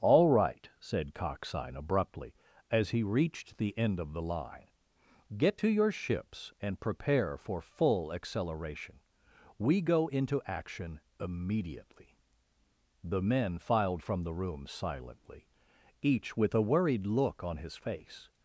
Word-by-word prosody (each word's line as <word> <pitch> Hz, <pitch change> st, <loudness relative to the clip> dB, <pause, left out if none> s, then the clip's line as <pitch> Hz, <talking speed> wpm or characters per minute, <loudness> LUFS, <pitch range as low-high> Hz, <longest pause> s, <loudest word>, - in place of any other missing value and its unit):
"All -, -, +9 dB
right," -, -, +4 dB
said 75 Hz, -2 st, -3 dB
Coxine 65 Hz, -, -6 dB
abruptly 90 Hz, +7 st, -2 dB, 0.4 s
as 110 Hz, -3 st, +3 dB
he 115 Hz, -1 st, +1 dB
reached 130 Hz, +11 st, 0 dB
the 105 Hz, -2 st, -2 dB
end 110 Hz, -5 st, +1 dB
of 75 Hz, -3 st, -6 dB
the 85 Hz, -, -4 dB
line. 85 Hz, 0 st, -6 dB, 0.7 s
"Get 195 Hz, -, +4 dB
to 215 Hz, -, +2 dB
your 215 Hz, 0 st, +5 dB
ships -, -, -4 dB
and 100 Hz, -2 st, -4 dB
prepare 115 Hz, -, +1 dB
for -, -, -6 dB
full -, -, +1 dB
acceleration. 80 Hz, -3 st, -6 dB, 0.6 s
We 155 Hz, -, +4 dB
go 165 Hz, -1 st, +4 dB
into 140 Hz, -1 st, 0 dB
action 80 Hz, -2 st, -8 dB, 0.2 s
immediately!" 90 Hz, -, -6 dB, 0.9 s
The 95 Hz, +2 st, -2 dB
men 105 Hz, -4 st, +2 dB
filed 95 Hz, -7 st, +1 dB
from 90 Hz, +2 st, -2 dB
the 85 Hz, -1 st, -5 dB
room 85 Hz, -6 st, -5 dB
silently, 60 Hz, -3 st, -9 dB, 0.5 s
each 140 Hz, -5 st, +2 dB
with 110 Hz, -1 st, +2 dB
a 110 Hz, -, +6 dB
worried 135 Hz, -, +3 dB
look 125 Hz, +4 st, +1 dB
on 85 Hz, -3 st, -5 dB
his 80 Hz, +1 st, -10 dB
face. -, -, -9 dB
100 Hz, 135 wpm, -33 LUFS, 85-130 Hz, 0.9 s, All